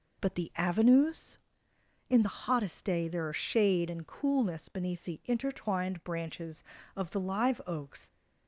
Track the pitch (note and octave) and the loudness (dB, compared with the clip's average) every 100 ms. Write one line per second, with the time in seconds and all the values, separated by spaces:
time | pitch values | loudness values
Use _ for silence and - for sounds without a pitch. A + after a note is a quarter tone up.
0 | _ _ F#3+ - E3 - F3+ F3+ A3+ C4 | _ _ -2 -2 -4 -2 0 4 8 8
1 | D#4 D#4+ - - _ _ _ _ _ _ | 6 -2 -14 -18 _ _ _ _ _ _
2 | _ B3 G3+ - - B3 G3+ - - F3 | _ 2 2 -2 -2 0 0 -4 -2 0
3 | E3 E3+ D#3 D3+ - A#3 G#3 F3+ E3+ E3 | 0 -2 -4 -4 0 4 4 4 0 -4
4 | D#3+ - C#4 C#4 G#3 D#3+ - F#3 F3+ F3+ | -10 -4 0 2 0 -2 -8 -4 -2 -4
5 | - D#3+ - A#3+ C4+ C4 - F#3 F#3 F3+ | -6 -8 -2 -2 -2 -4 -2 -2 -2 -6
6 | - E3 E3 - E3 D#3 - - - - | -6 -4 -4 -6 -10 -10 -16 -20 -14 -6
7 | F3 G3+ F#3 G3 B3+ B3 - D#3+ C#3 - | -4 -2 -2 0 0 0 -4 -6 -6 -14
8 | - _ _ _ | -18 _ _ _